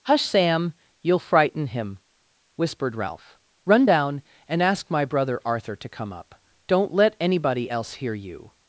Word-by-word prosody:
"Hush, 290 +2 +4
Sam! 170 - +2 0.3
you'll 175 +2 +2
frighten 155 -2 +2
him," 110 -6 -8 0.6
whispered 140 -7 -3
Ralph. 105 -3 -9 0.3
"Run 215 +8 +7
down 145 - +3 0.2
and 165 +4 -1
ask 190 +2 +1
my 150 -3 +1
brother 135 -3 -1
Arthur 115 -2 -4
to - - -14
come 105 -3 -10
up. 85 - -18 0.3
Don't 190 0 +2
let 210 +3 +4
anybody 145 -9 0
else 115 -2 -5
hear 120 -5 -6
you." 100 -4 -14
145 Hz, 160 wpm, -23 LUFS, 120-180 Hz, 0.6 s, Run